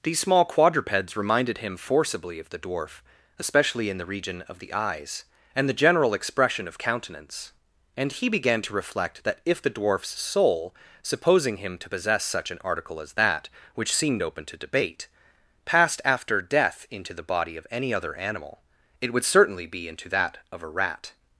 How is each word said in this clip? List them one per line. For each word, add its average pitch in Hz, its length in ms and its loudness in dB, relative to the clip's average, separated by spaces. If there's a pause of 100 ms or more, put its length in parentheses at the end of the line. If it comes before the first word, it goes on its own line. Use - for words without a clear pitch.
These 160 160 0
small 180 260 6
quadrupeds 151 680 2
reminded 110 440 0
him 95 180 -8
forcibly 90 640 -2
of 80 100 -14
the 87 100 -10
dwarf, 87 420 -8 (360)
especially 120 520 2
in 95 80 -4
the 87 80 -6
region 92 380 -8
of - 160 -14
the - 140 -14
eyes 95 520 -6 (280)
and 135 140 0
the 131 160 2
general 151 300 6
expression 117 520 0
of 85 120 -12
countenance; 90 760 -6 (460)
and 139 160 -4
he 247 160 -4
began 123 340 2
to 104 100 -8
reflect 95 500 -4
that - 220 -4
if 170 160 0
the - 80 0
dwarf's 104 500 0
soul 92 540 2 (300)
(supposing 147 540 2
him 92 200 -8
to - 120 -14
possess 101 360 0
such - 260 -4
an 87 140 -10
article 82 380 -4
as 76 120 -12
that, 95 360 2 (260)
which - 180 -2
seemed 127 300 0
open 80 240 -4
to - 100 -14
debate) - 520 -4 (580)
passed 170 400 4
after 120 380 2
death 135 480 2
into 95 240 -10
the 82 100 -12
body 85 320 -2
of 78 140 -12
any 127 200 -2
other 82 260 -2
animal, 90 440 -8 (400)
it 123 100 -4
would 123 140 0
certainly 104 400 4
be 85 240 -8
into 80 200 -14
that 92 320 0 (120)
of 85 100 -12
a 80 60 -10
rat. 87 460 -4 (260)